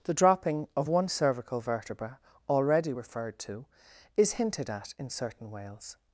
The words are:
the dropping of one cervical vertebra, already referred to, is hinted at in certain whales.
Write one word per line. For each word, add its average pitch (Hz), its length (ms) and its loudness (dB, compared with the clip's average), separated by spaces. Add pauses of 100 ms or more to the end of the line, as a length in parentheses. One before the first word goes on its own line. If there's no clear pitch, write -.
the 175 100 -2
dropping 180 600 4
of 147 140 0
one 175 220 2
cervical 123 520 0
vertebra, 113 580 -6 (300)
already 143 440 2
referred 117 480 -8
to, 110 280 -10 (500)
is 208 160 4
hinted 220 360 -2
at 104 300 -8
in 135 100 -8
certain 113 420 -8
whales. 101 460 -14 (160)